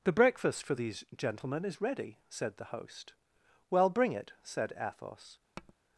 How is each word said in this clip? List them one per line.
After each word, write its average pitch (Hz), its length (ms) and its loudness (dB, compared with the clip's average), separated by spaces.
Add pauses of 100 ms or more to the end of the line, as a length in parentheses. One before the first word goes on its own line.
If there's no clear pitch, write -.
"The 185 80 4
breakfast 214 520 4
for - 100 -2
these 117 300 -4 (120)
gentlemen 135 480 -4
is 196 160 -6
ready," 131 380 -4 (100)
said 113 300 -6
the - 160 -10
host. - 400 -12 (560)
"Well, 185 220 6
bring 233 220 2
it," 101 180 -6 (100)
said - 340 -4
Athos. - 640 -10 (600)